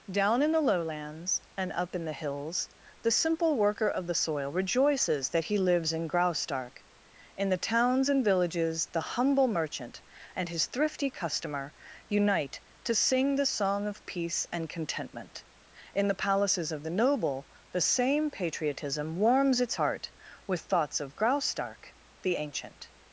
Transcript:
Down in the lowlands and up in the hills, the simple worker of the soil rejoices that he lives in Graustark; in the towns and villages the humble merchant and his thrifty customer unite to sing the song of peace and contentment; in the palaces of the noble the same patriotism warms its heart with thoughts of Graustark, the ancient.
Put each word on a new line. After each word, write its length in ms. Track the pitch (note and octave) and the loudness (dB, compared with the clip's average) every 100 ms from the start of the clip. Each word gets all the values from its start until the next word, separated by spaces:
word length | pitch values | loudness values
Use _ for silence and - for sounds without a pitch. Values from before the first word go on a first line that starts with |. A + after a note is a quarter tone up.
| - | -2
Down 320 | F#3+ G3+ A#3+ | 2 4 4
in 100 | D4+ | 4
the 100 | D#4+ | 4
lowlands 800 | C#4+ F3+ D#3+ D3+ D3+ D#3+ F3+ - - | 4 2 0 -4 -6 -6 -2 -2 -2
and 160 | - F#3 | -4 -2
up 200 | - F3+ | -2 -2
in 120 | F3+ | -2
the 140 | D#3+ D3 | -4 -4
hills, 480 | D3+ C#3+ D3 F3 - - - - | -4 -4 -4 -6 -6 -12 -20 -4
the 80 | A#3 | 0
simple 440 | - E4 E4 E4 | 2 2 2 2
worker 320 | C#4 G#3 G#3 G#3+ | 4 2 2 0
of 200 | - F3 | 0 -2
the 100 | E3+ | -2
soil 340 | - D3+ C#3 | 0 -2 -2
rejoices 800 | E3 F#3+ B3 C#4+ C#4 - D3 - | -2 0 4 4 2 0 0 0
that 160 | E3+ | -2
he 140 | - G#3 | 0 2
lives 340 | F#3 F3 D#3 | 4 4 2
in 160 | D#3+ E3 | -2 0
Graustark; 760 | F3 F3+ D#3+ - C3+ B2 - - - - - - | 2 2 0 -4 -4 -6 -14 -20 -20 -20 -20 -20
in 140 | - G3 | -4 0
the 120 | F#3 | 0
towns 480 | - A#3 B3 B3+ C4+ | 2 2 4 2 2
and 160 | C#4 | 2
villages 600 | G#3+ F#3 F3 F3 E3 D#3+ - | 4 4 2 2 0 0 -2
the 200 | E3 - | -4 -2
humble 400 | - C4+ C#4 B3+ | 0 2 4 4
merchant 540 | F#3 D#3 - A#2+ - - - - | 2 -2 -6 -10 -12 -20 -20 -10
and 140 | - E3+ | -6 -4
his 160 | E3+ | -4
thrifty 460 | - A#3+ D4+ - C#4 | -4 0 -2 0 -4
customer 640 | - E3+ - D#3 C#3+ C#3+ - - - - | -2 -4 -4 -4 -6 -8 -12 -20 -20 -2
unite 540 | G3+ G#3 F#3 C#3 - - - | 2 2 2 -2 -8 -18 -10
to 120 | - | -2
sing 400 | A3+ - B3+ C4+ | 0 2 2 2
the 100 | C#4 | 2
song 400 | C#4 - G3 G3+ | 0 0 0 0
of 180 | G#3 G#3 - | -2 -6 -8
peace 400 | F3+ E3 - - | -4 -4 -4 -4
and 180 | E3+ D#3+ | -4 -4
contentment; 760 | E3+ D#3 - B2+ A#2+ G#2 - - - - - - | -4 -6 -6 -8 -10 -12 -16 -18 -20 -20 -20 -6
in 140 | G3 G3+ | -2 0
the 100 | G3 | 0
palaces 540 | G3+ G3 G3 F#3+ D#3 | 0 2 2 0 -2
of 100 | D3+ | -4
the 60 | D#3 | -4
noble 580 | F3+ B3+ C#4 D#3+ C3+ - - - | 0 2 2 0 -2 -8 -20 -6
the 100 | F#3 | -2
same 500 | - - B3+ D4 D4+ | 0 2 2 2 0
patriotism 880 | - E3+ - D3+ C#3 C#3+ C#3+ D#3 E3 | -2 -4 -2 -2 -2 -4 -4 -4 2
warms 440 | A3 C4 C#4 B3 | 4 6 4 2
its 140 | A#3+ | 0
heart 400 | - D3 A2 - - - - - | 0 0 -2 -8 -16 -20 -16 -4
with 140 | F3 | -4
thoughts 400 | - F3+ D3 - | 2 0 2 -4
of 160 | C#3 - | -8 0
Graustark, 760 | A3 C#4 - - B2 G#2+ - - - - | 0 2 -2 -4 -6 -8 -20 -20 -20 -6
the 140 | F#3+ F3 | -2 -2
ancient. 520 | D3+ - A2 - - - - | -4 -6 -10 -16 -20 -20 -20